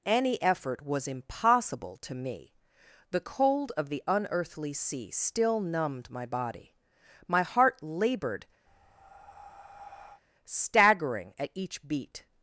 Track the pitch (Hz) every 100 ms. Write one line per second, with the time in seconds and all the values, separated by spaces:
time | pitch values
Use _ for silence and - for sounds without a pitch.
0 | - 233 262 247 185 180 135 123 143 143
1 | 139 131 - - 226 247 - 120 90 92
2 | - 127 131 95 64 _ _ _ - -
3 | _ 180 - - 269 277 277 - 143 147
4 | - 196 208 175 170 - 147 143 - 135
5 | 101 - - - 226 220 180 165 156 131
6 | 120 123 120 123 120 - - _ _ _
7 | _ - - 180 175 240 262 - 156 160
8 | 226 247 135 98 - _ _ _ _ _
9 | - - - - - - - - - -
10 | - - _ _ - - - 226 202 196
11 | 147 110 90 - 139 190 190 - 139 147
12 | 110 - _ _